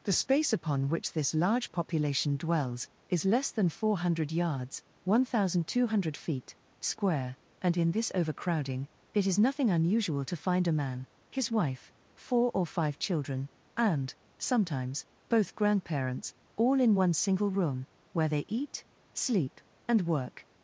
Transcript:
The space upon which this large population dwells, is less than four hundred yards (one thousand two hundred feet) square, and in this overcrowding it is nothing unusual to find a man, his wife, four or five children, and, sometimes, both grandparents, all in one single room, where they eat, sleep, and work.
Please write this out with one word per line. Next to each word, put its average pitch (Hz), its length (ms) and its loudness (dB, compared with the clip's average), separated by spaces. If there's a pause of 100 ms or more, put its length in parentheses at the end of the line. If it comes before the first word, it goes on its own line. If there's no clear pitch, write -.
The 202 80 -2
space 285 400 0
upon 139 380 0
which - 240 -4
this 151 180 -2
large 196 400 0
population 147 640 -2
dwells, 139 540 -2 (180)
is 175 160 -2
less 233 280 0
than 190 180 2
four 214 300 -2
hundred 160 320 0
yards 156 500 -4 (220)
(one 226 200 2
thousand 185 460 0
two 247 200 0
hundred 196 300 0
feet) - 400 -6 (240)
square, 139 560 -2 (240)
and 175 160 2
in 170 140 4
this 214 240 -2
overcrowding 147 760 -2 (240)
it 196 140 2
is 190 140 2
nothing 254 300 2
unusual 170 560 2
to 170 100 -4
find 180 320 2
a 156 100 2
man, 131 300 -4 (240)
his 262 180 -4
wife, 165 420 -2 (220)
four 240 400 0
or 180 120 2
five 151 340 -2
children, 139 500 -2 (260)
and, 151 380 0 (240)
sometimes, 139 680 -2 (260)
both 220 260 2
grandparents, 160 760 0 (240)
all 262 240 2
in 233 140 6
one 185 200 4
single 196 360 0
room, 147 380 -2 (240)
where 160 160 0
they 147 200 0
eat, 254 360 -6 (300)
sleep, 185 460 -2 (280)
and 233 140 2
work. 156 440 -2 (180)